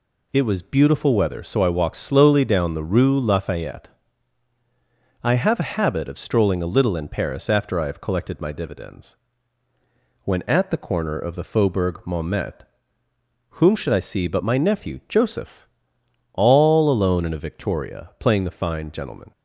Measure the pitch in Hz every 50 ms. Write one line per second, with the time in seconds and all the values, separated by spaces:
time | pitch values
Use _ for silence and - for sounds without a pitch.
0 | _ _ _ _ _ _ - 135 135 113 98 90 - _ - 135 143 147 156 -
1 | - 147 123 104 85 73 64 57 - - - 113 95 90 87 87 87 80 - -
2 | - - 135 139 147 151 143 143 135 110 107 92 87 82 80 80 78 80 98 120
3 | 131 135 135 139 127 107 98 95 - - 92 85 82 71 - - - - _ _
4 | _ _ _ _ _ _ _ _ _ _ _ _ _ _ _ _ _ _ _ _
5 | _ _ _ _ - 120 123 123 123 202 233 - 147 - - - 214 147 98 82
6 | 76 - - - - - - 120 107 101 95 90 87 85 95 131 135 113 90 80
7 | 73 73 - - 87 73 65 73 - - 107 104 - - 95 85 78 71 71 -
8 | - - 95 87 - - 87 - 82 76 76 80 82 73 76 - 53 50 50 50
9 | - - _ _ _ _ _ _ _ _ _ _ _ _ _ _ _ _ _ _
10 | _ _ _ _ _ - 95 90 - - 127 175 196 - - - - - 101 85
11 | 80 78 76 - - 85 85 90 80 - - 110 101 95 90 98 90 90 85 -
12 | _ 92 87 85 80 82 98 98 67 53 - _ - _ _ _ _ _ _ _
13 | _ _ _ _ _ _ _ _ _ _ _ - 160 185 220 - - 143 113 95
14 | - - - 101 87 82 85 92 85 107 123 131 151 196 214 - - - 69 67
15 | _ _ - 208 247 - - - - - - _ _ _ _ _ _ _ _ _
16 | _ _ _ _ _ _ _ - 101 120 131 143 156 156 160 160 156 151 135 107
17 | 98 92 90 87 85 82 82 76 78 78 _ - - 107 90 78 67 - - 50
18 | - - _ _ - 123 110 98 92 87 - _ - 85 82 78 78 76 - -
19 | 71 62 53 50 50 - _ _